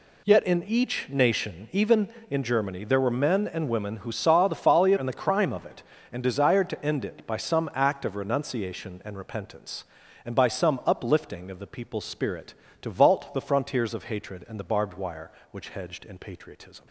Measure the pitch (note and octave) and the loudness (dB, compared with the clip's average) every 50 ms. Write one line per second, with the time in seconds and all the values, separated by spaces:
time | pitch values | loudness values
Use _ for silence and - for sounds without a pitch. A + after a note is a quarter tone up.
0 | _ - - - _ G3+ G#3 A3 - F#3 F3+ E3+ F3 F#3+ A3 A#3+ B3 - - - | _ -20 -20 -6 _ 6 6 6 6 4 0 0 0 0 0 0 0 0 -4 -8
1 | - - C#3 C#3 B2+ A#2+ A2 - - G#2+ E2+ E2+ G#2 - - G3 G#3+ G#3 A#3 A3 | -8 -4 2 2 4 4 2 0 -4 -6 -8 -10 -12 -4 0 0 4 4 4 4
2 | G#3 F#3 - - - - D3 C#3 C3 A2+ B2 A2+ G#2 G2 F#2 F2+ G#2 G#2 C3 C3+ | 4 -2 -6 -18 -8 -4 -4 -4 0 2 0 0 0 -2 -6 -8 0 2 2 4
3 | C3+ B2 A#2 B2 C#3 D#3 F#3 G3+ G#3 - - D#3+ D#3+ B2+ A#2 A2 G2+ G2+ A2 G#2+ | 4 2 2 2 2 2 2 2 0 -2 -2 -4 -2 0 0 0 0 -2 -6 -6
4 | - A#2 A2 - - D#3+ D#3+ F3 F#3 G3 - - - D#3 D3+ E3 F#3 F#3+ G3 E3+ | -6 -6 -6 0 4 4 6 6 4 2 0 2 4 6 6 6 6 4 4 2
5 | C3 B2+ B2+ - - - F#3+ G3+ G3+ D3 G#2+ F2 - - - - - - - - | 2 -4 -4 -2 0 0 2 2 2 0 -2 -6 -8 -12 -18 -18 -20 -20 -20 -20
6 | - - - B2 A#2+ B2+ A2 C3+ C#3+ D#3 F#3 G3+ F#3 - D#3+ - - D3 D3+ C#3 | -18 -10 -8 -2 -2 0 2 4 4 4 4 4 2 0 -4 -4 -2 -2 -2 0
7 | G2+ F2 - - - - A2 G#2+ - - E3+ D#3+ E3 - - C3 C3+ C#3 C#3+ - | -4 -6 -8 -10 -6 -6 -6 -6 -2 0 0 0 0 -2 -2 0 2 2 0 0
8 | - G#2+ F#2 G2+ G2 G2 A#2 C#3+ D3 - - A#2 G2 F#2 F2+ - - G2 F2+ F2+ | -6 -4 -4 -4 -2 0 -2 -2 -2 -4 -6 -4 -4 -4 -6 -8 -10 -12 -12 -10
9 | - G#2+ G2+ G2 F#2+ - - A2 G2 - - - - - - - - _ _ - | -12 -10 -10 -10 -10 -6 -8 -8 -8 -8 -16 -18 -14 -14 -14 -14 -14 _ _ -20
10 | - - - - - A#2 A#2+ C3+ B2+ A#2+ - - F3 D#3+ C#3 B2 - D#3+ F#3+ - | -20 -20 -20 -12 -10 0 4 4 4 4 4 2 2 2 2 2 0 0 0 0
11 | - A#2 C#3+ D#3 - - G#2 F2 F2+ F#2+ F#2 F2+ G2+ - - B2+ A#2 _ - G#2+ | 2 2 2 2 2 -4 -10 -10 -8 -12 -10 -10 -12 -12 -10 -12 -10 _ -6 -6
12 | - - - _ C3+ A2 F#2 E2 - - - _ _ - - _ - A#2 F#2+ G2 | -6 -6 -6 _ -2 -2 -2 -6 -10 -16 -20 _ _ -20 -20 _ -10 -10 4 6
13 | C3+ D#3+ F#3+ - - - - C3+ - - C#3+ C#3 C3 - - B2+ A#2 G#2+ A2+ G#2 | 6 6 6 2 -2 -6 -6 -6 -2 0 0 0 0 0 -2 -2 -2 0 -4 -6
14 | - - A#2 G#2 - - G2 F2+ - - A2+ G#2 F#2+ E2+ A2 G#2 G#2+ G2+ F#2+ F#2 | -6 -6 -6 -6 -6 -8 -12 -14 -12 -10 -8 -8 -4 0 0 0 0 -2 -4 -8
15 | G2 F2+ E2 D#2+ D#2+ E2 - - - _ - G2+ - - - G#2 F#2 F2+ F2+ - | -6 -6 -6 -8 -12 -14 -18 -20 -20 _ -14 -12 -12 -10 -10 -10 -10 -8 -12 -14
16 | - - F#2+ F2+ - G#2 F#2 - - E2+ D2+ _ - F#2 E2+ - _ _ | -14 -14 -14 -12 -12 -12 -12 -14 -14 -20 -18 _ -20 -20 -20 -20 _ _